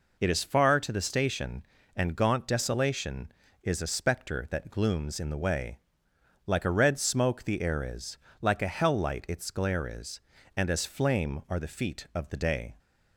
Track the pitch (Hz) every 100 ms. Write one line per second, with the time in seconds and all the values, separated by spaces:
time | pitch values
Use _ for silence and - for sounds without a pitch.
0 | _ _ 95 85 - 139 139 143 - 104
1 | - 131 135 - 64 62 - _ _ -
2 | 87 80 110 123 - 120 - 120 135 135
3 | - 65 - _ _ _ - 82 82 -
4 | - 123 - 73 65 80 - 101 110 85
5 | 73 - 76 73 90 76 62 62 _ _
6 | _ _ _ _ - 92 92 90 139 143
7 | - 127 127 123 - 101 85 78 64 60
8 | - - - - 107 104 95 - 165 127
9 | 76 65 - 87 - - 95 90 64 57
10 | 58 - _ - - - 90 82 - -
11 | 139 120 76 71 - 90 76 - 110 -
12 | - 85 76 69 82 67 58 - _ _
13 | _